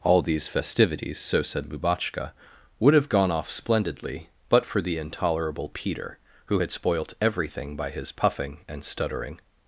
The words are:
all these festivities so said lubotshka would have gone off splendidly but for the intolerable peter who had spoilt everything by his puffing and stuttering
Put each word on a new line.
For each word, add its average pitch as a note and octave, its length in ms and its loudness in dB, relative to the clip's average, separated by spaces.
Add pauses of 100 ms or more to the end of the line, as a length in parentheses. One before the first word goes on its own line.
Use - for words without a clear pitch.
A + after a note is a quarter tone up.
all F2+ 180 6
these D#2 260 0
festivities D#2 720 0
so - 220 2
said - 240 -2
lubotshka D2+ 680 -4 (480)
would C#3 140 8
have C#3+ 160 4
gone G2 220 4
off D#2+ 200 -2
splendidly F2 800 -2 (200)
but A#2+ 160 4
for - 160 0
the E2+ 160 -2
intolerable D#2+ 720 -2
peter - 480 -6 (300)
who G2+ 120 2
had F2+ 140 0
spoilt E2 500 0
everything D2+ 560 -2
by C#2+ 140 -4
his C#2 200 -6
puffing D2+ 560 -2
and C#2+ 160 -10
stuttering C2 560 -4 (300)